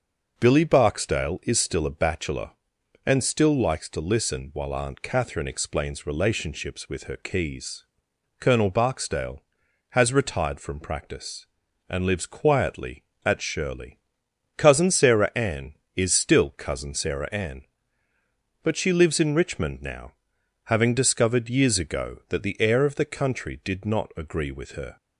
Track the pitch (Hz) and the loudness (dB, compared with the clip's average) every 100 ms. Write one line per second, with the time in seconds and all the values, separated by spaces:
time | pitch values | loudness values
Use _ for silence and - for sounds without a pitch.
0 | _ _ _ _ 117 139 165 143 110 - | _ _ _ _ 4 4 6 6 4 2
1 | - 71 69 92 - 117 - 90 73 71 | -4 -2 -2 -4 -2 -2 0 -2 -2 0
2 | 80 78 - 67 50 _ _ _ _ _ | -2 -2 -6 -6 -8 _ _ _ _ _
3 | - 135 - - 156 147 92 78 - 85 | 0 0 0 2 2 4 0 0 -4 -8
4 | 80 113 - 65 67 73 69 67 69 65 | -2 -2 -2 -6 -8 -8 -6 -6 -6 -10
5 | - 127 120 85 69 - - 80 73 73 | -4 -4 -2 -6 -6 -6 -4 -4 -4 -6
6 | - 73 95 87 80 73 - - - 69 | -6 -2 -2 -2 -6 -8 -10 -12 -12 -10
7 | - 67 - 95 80 65 - - _ _ | -10 -12 -6 -4 -4 -6 -12 -14 _ _
8 | _ _ _ _ - 120 101 104 123 - | _ _ _ _ 2 4 2 2 0 -2
9 | - 73 64 67 _ _ _ _ _ 127 | -6 -4 -6 -10 _ _ _ _ _ 2
10 | 120 135 - 95 78 71 - 73 - 73 | 4 2 0 -2 -2 -4 -10 -10 -8 -8
11 | _ - - - _ _ _ _ _ 92 | _ -14 -12 -16 _ _ _ _ _ -2
12 | 92 90 - - 151 139 85 - 64 - | 0 0 -4 0 2 2 0 -4 -12 -12
13 | _ _ 104 101 - - 73 64 64 _ | _ _ -2 -2 -4 -6 -6 -8 -14 _
14 | _ _ _ _ _ - 151 139 185 - | _ _ _ _ _ 6 6 8 4 6
15 | 131 110 101 - 110 71 69 - _ - | 6 6 4 0 -4 -4 -10 -16 _ -2
16 | 92 - - 151 73 - - 69 73 69 | 2 0 4 4 4 -4 -8 -6 -6 -6
17 | 80 71 73 104 87 65 - _ _ _ | -4 -4 -6 -6 -6 -10 -18 _ _ _
18 | _ _ _ _ _ _ 165 156 - 175 | _ _ _ _ _ _ -4 -2 0 4
19 | 175 151 156 147 175 - 76 67 67 62 | 4 4 2 2 0 -2 -4 -4 -10 -12
20 | 62 _ _ _ _ _ - 113 117 120 | -16 _ _ _ _ _ -2 2 4 2
21 | 127 - 117 123 113 127 135 95 78 67 | 0 2 2 2 0 2 2 2 -2 -4
22 | 62 60 _ 87 101 - 110 120 143 135 | -6 -10 _ -4 -4 0 2 4 2 0
23 | 151 - 139 120 - 65 - 95 104 107 | -6 -2 -4 -2 -8 -8 -6 -4 -2 -2
24 | - - 78 82 73 67 64 - 64 - | -2 -10 -6 -4 -4 -8 -12 -10 -12 -14
25 | _ | _